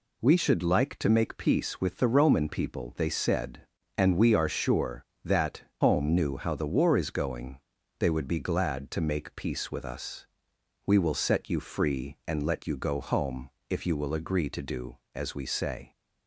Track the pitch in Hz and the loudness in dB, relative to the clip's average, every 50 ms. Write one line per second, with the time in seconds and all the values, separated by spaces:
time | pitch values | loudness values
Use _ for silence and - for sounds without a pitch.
0 | _ _ _ _ - 123 170 180 - - 120 82 87 85 90 104 131 - - _ | _ _ _ _ 4 4 4 4 4 2 2 2 4 2 4 2 2 0 -4 _
1 | - 120 113 113 113 - - - - 151 123 76 - - - - 92 92 - - | 2 4 4 4 2 0 -4 -2 0 2 2 2 0 -4 -6 -2 -4 -4 0 0
2 | 131 117 117 139 151 160 120 85 76 71 - - 78 69 - 69 62 62 - - | 0 2 4 4 4 4 4 4 2 0 -2 -4 -4 -4 -4 -8 -10 -8 -4 -2
3 | 80 80 - - - - 101 64 60 65 62 - - _ _ _ _ _ _ - | -2 -2 -2 -2 0 0 0 0 -2 -6 -10 -18 -20 _ _ _ _ _ _ 2
4 | 98 95 90 85 113 120 107 87 80 78 - - - 131 113 82 69 62 60 62 | 2 4 6 6 6 6 6 4 2 0 -2 -2 0 2 2 2 0 -2 -6 -10
5 | - _ _ _ _ 85 98 87 78 76 - - - _ _ _ - 123 95 78 | -16 _ _ _ _ 0 2 2 2 0 -4 -10 -20 _ _ _ 2 4 4 4
6 | 71 76 82 90 80 71 67 67 - 85 78 69 80 73 82 123 170 175 139 95 | 2 2 4 2 2 0 -2 -2 -4 -4 -2 -2 -2 -2 0 2 2 2 2 0
7 | 76 - _ - 73 67 62 60 62 65 67 - _ _ _ _ _ _ _ _ | 0 -2 _ -4 -4 -4 -4 -6 -8 -10 -12 -16 _ _ _ _ _ _ _ _
8 | 104 87 80 80 71 67 85 80 71 - 85 90 92 78 67 67 69 - - - | 0 2 2 0 0 -2 -2 -2 -2 -2 0 0 0 -2 -2 -6 -8 -6 -4 -2
9 | 80 76 76 76 - - _ - - 87 71 - - - - 69 64 64 62 - | 0 0 0 -2 -4 -8 _ -6 -6 -4 -4 -4 -6 -8 -8 -8 -6 -8 -10 -10
10 | - - - - - _ _ _ _ _ _ _ _ _ _ _ _ - 101 101 | -12 -14 -14 -16 -20 _ _ _ _ _ _ _ _ _ _ _ _ 2 4 4
11 | 85 80 73 - - - 110 - - - 90 76 - - - - 90 76 69 65 | 4 2 0 -2 0 0 0 0 0 -2 -4 -4 -4 -6 -2 0 0 0 0 -2
12 | 67 69 71 _ _ - 80 76 73 80 82 - - - 73 67 - 76 71 71 | -6 -8 -12 _ _ -4 -4 -2 0 -2 -2 -2 -4 -6 -6 -4 -2 -2 -2 -2
13 | 69 - 123 98 71 67 64 65 67 - _ _ _ _ 95 - - 90 80 71 | -2 -2 -2 0 0 -2 -4 -6 -10 -12 _ _ _ _ -6 -2 -2 -2 -2 0
14 | 73 69 76 80 80 - 92 92 78 69 - - 69 67 69 62 62 62 60 _ | -2 -2 -4 -4 -4 -2 -2 0 0 -2 -4 -8 -6 -6 -6 -6 -6 -10 -12 _
15 | _ _ _ 69 71 - - 71 67 62 - - 92 73 65 57 62 - _ _ | _ _ _ -8 -8 -6 -6 -8 -8 -6 -4 -4 -4 -4 -4 -6 -12 -18 _ _
16 | _ _ _ _ _ | _ _ _ _ _